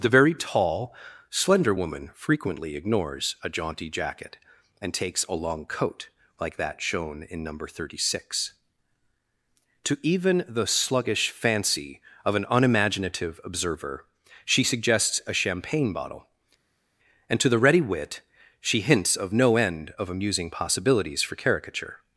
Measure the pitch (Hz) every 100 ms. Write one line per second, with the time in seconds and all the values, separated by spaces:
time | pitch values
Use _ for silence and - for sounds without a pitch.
0 | 120 131 147 165 - 117 90 85 123 -
1 | - - _ - - 196 131 95 85 71
2 | 71 - - 151 101 73 80 73 92 113
3 | 78 69 - - 90 82 82 80 80 90
4 | 76 - - - _ _ _ _ 98 -
5 | 95 - - 87 82 80 76 - 113 -
6 | - _ _ _ 85 - 76 - - 90
7 | 80 76 76 85 80 76 80 - 78 -
8 | - - _ - - _ _ _ _ _
9 | _ _ _ _ _ _ _ _ - 143
10 | 151 185 185 180 156 117 104 - - 127
11 | 120 104 - - 117 107 - - 71 69
12 | - - - 101 101 123 127 113 104 95
13 | 92 - 85 80 - 87 90 78 73 67
14 | _ _ _ - - - 127 117 117 110
15 | - - - - 104 90 - 156 127 80
16 | 67 - _ _ _ _ _ _ _ _
17 | _ _ _ 110 135 117 131 175 123 82
18 | 73 - _ _ - _ - 117 104 123
19 | 87 - 98 110 127 113 107 82 76 -
20 | 92 90 101 92 85 - 87 - 104 123
21 | 80 71 - - 135 87 - - - -
22 | _